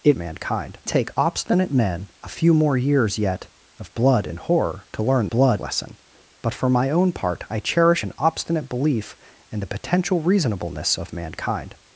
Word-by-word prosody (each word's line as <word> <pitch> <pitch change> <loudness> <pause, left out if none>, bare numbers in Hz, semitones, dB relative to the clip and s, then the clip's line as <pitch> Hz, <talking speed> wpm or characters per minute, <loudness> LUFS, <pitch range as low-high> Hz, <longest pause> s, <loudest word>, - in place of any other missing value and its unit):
It 145 -1 +6
mankind 85 -2 -6
take - - 0
obstinate 180 -4 +1
men 100 -7 0
a - - -12
few 165 0 +3
more 155 -4 +4
years 125 -5 +2
yet 95 -3 -2 0.3
of - - -13
blood 120 -3 +3
and - - -8
horror - - -1
to 110 - -4
learn 125 -2 +2
blood 120 -3 +3
lesson, - - -4 0.5
but - - -1
for 130 - -1
my 130 +2 +2
own 180 +2 +3
part 90 - -4
I 110 - -3
cherish 170 +8 +3
an - - -6
obstinate 160 0 0
belief 125 -3 -1 0.3
in 105 - -5
the 100 - -5
potential 180 - 0
reasonableness 110 - +1
of 85 +1 -9
mankind. 85 -2 -6
125 Hz, 170 wpm, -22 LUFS, 100-155 Hz, 0.5 s, It